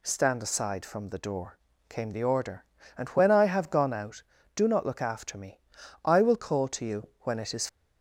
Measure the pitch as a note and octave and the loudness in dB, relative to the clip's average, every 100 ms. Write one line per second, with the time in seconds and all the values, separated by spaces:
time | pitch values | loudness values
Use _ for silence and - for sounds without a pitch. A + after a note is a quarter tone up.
0 | - - C#3 B2 A2 - G#2+ F#2+ - A2 | -6 0 2 0 -4 -4 -2 -4 -6 -10
1 | G2+ F#2+ G#2 G2 F2 - _ _ _ - | -8 -8 -6 -6 -8 -16 _ _ _ -8
2 | A2 G#2 A#2+ C3 B2 F#2+ _ _ - - | -6 -2 0 0 -2 -12 _ _ -20 -12
3 | B2+ - F#3+ G#3 G#3 F#3+ D#3+ D3+ C#3 A2 | -2 4 6 6 6 2 0 2 2 -2
4 | G#2 - _ _ _ - A3 G#3+ - - | -8 -14 _ _ _ 0 2 2 0 -2
5 | A#2+ A2+ - G2 F#2+ - _ - - - | -4 -4 -10 -12 -14 -16 _ -20 -20 -6
6 | - F3 A3+ A3+ - D3 C3+ - A#2 G#2 | 4 6 6 2 0 0 0 -4 -4 -6
7 | - _ - A2+ A2 A#2 - _ _ _ | -8 _ -4 -4 -4 -6 -8 _ _ _